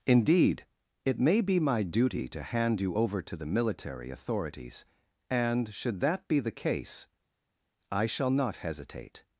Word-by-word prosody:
Indeed, 130 +8 +5 0.4
it 130 -3 +1
may 170 - +5
be 190 -3 +2
my 135 -9 +2
duty 105 - +1
to - - -8
hand 115 -3 0
you 95 -1 -1
over 105 -3 +1
to 90 - -9
the 80 -2 -8
military 75 - -2
authorities, - - -6 0.4
and, 120 -3 +1
should 100 -3 -3
that 165 +7 0
be 150 -3 +3
the 115 -4 -2
case, - - -10 0.8
I 100 +2 +1
shall 130 +3 0
not 130 -5 +1
hesitate. 70 -7 -9
115 Hz, 155 wpm, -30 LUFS, 95-130 Hz, 0.8 s, Indeed